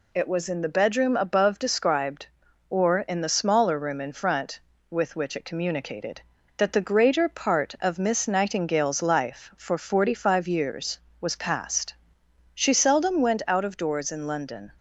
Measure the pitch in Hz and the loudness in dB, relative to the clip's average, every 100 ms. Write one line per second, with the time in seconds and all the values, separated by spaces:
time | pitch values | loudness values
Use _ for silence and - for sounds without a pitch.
0 | _ 180 151 180 170 175 165 185 208 226 | _ -6 -2 -4 -2 -4 -2 2 2 2
1 | 262 247 190 190 202 202 262 - 175 147 | 0 0 2 4 4 2 -4 0 0 0
2 | 139 143 - _ _ _ _ 190 180 180 | -2 -6 -18 _ _ _ _ 2 4 2
3 | - 175 165 - 202 220 214 147 147 139 | 0 -4 -2 -2 2 4 4 0 -2 -4
4 | 139 143 190 147 131 - _ _ _ 170 | -8 -4 -2 0 -4 -14 _ _ _ -2
5 | 160 165 143 - - 170 175 151 - 107 | -2 -2 -4 -6 -8 -4 -2 -4 -6 -10
6 | 110 - - _ _ - 202 214 180 202 | -10 -12 -18 _ _ -2 0 0 2 4
7 | 240 277 330 - 220 165 - - 185 175 | 6 4 0 -2 0 0 0 -2 -4 0
8 | 196 233 - 190 208 202 170 160 143 139 | -2 -2 0 0 2 0 0 0 0 0
9 | 170 160 120 - - - - 170 - 196 | 2 2 0 -8 -20 -20 -4 -4 0 2
10 | 196 233 202 185 175 170 139 - - - | 2 0 2 2 0 -2 -2 -4 -10 -10
11 | _ _ 175 - 170 143 - - - - | _ _ -6 -4 -4 -4 -4 -6 -6 -14
12 | _ _ _ _ _ - - 262 269 294 | _ _ _ _ _ -2 2 4 4 4
13 | 359 370 240 220 - 185 202 190 160 147 | 2 2 2 0 0 -2 -2 -4 -2 -2
14 | 143 156 147 151 139 113 101 _ | -4 -6 -4 -4 -6 -12 -14 _